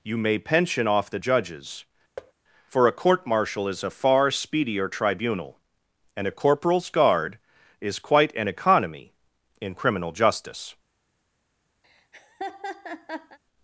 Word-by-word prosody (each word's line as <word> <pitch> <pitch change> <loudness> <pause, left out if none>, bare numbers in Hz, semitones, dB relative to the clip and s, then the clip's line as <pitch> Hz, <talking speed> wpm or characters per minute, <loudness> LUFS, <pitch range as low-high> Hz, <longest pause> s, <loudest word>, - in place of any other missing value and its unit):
You 110 +2 -5
may 110 -1 0
pension 160 -7 +1
off 100 -1 0
the 100 - -5
judges; 100 - -3 0.8
for 125 -2 +4
a - - +2
court 185 0 +1
martial 105 -2 -1
is 95 +1 -7
a 100 - -3
far 135 +4 +3
speedier 115 -8 -2
tribunal, 105 -2 -3 0.5
and 100 -1 -5
a - - -3
corporal's 170 - +1
guard - - +2 0.4
is 100 -2 -5
quite 150 0 +3
an 110 -2 -3
economy 190 - +1 0.5
in - - -9
criminal - - -2
justice. - - -1
115 Hz, 115 wpm, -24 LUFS, 100-150 Hz, 0.8 s, for